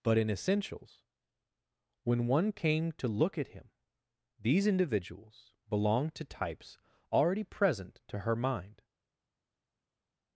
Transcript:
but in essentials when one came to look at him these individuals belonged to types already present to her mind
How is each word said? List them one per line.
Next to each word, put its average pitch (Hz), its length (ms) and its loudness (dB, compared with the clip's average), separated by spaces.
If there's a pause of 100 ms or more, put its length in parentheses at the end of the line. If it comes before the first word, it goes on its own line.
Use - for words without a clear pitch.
but 110 140 4
in 110 120 2
essentials - 720 -4 (1000)
when 120 240 2
one 160 240 2
came 160 420 -2
to - 140 -6
look 113 300 0
at 147 120 -6
him - 220 -20 (680)
these 147 260 2
individuals 127 880 -2 (140)
belonged 107 460 0
to 95 100 -10
types - 520 -8 (340)
already 175 320 2
present 117 640 -2
to 110 120 -6
her 113 160 0
mind 113 440 -4 (1600)